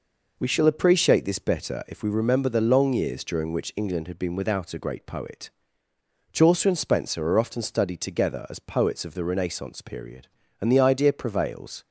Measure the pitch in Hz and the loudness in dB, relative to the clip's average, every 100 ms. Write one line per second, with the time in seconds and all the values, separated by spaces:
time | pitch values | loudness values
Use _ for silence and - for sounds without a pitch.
0 | _ _ _ _ 127 - 156 151 180 147 | _ _ _ _ -4 4 2 4 4 4
1 | - 107 82 98 - 80 - 60 - - | 6 4 2 -4 -2 -2 -2 -8 -8 -6
2 | 110 107 113 131 131 113 113 131 139 120 | -2 0 2 2 2 0 4 4 4 0
3 | 76 65 - 82 80 82 - - 104 87 | -2 -4 -4 -4 -2 -4 -4 -6 -4 -4
4 | 82 85 87 90 98 98 87 80 - 65 | -6 -6 -4 -2 -2 -4 -6 -8 -6 -8
5 | - 78 57 - - _ _ _ _ _ | -10 -10 -10 -12 -18 _ _ _ _ _
6 | _ _ _ - 160 180 196 180 - 95 | _ _ _ 4 4 6 0 0 0 0
7 | 58 - 78 98 117 120 110 - 95 87 | 0 -4 2 2 0 -6 -4 -2 -2 -4
8 | - 87 92 64 - - - 131 98 - | -6 -2 -2 -2 -10 -14 -6 0 0 -2
9 | 82 85 87 92 90 - 67 - - 62 | -8 -6 -2 -2 -4 -6 -12 -14 -12 -12
10 | 58 64 - _ _ _ 110 131 131 131 | -12 -16 -20 _ _ _ 2 4 4 4
11 | 143 139 120 98 71 50 50 - _ | 2 0 -4 0 -2 -4 -14 -16 _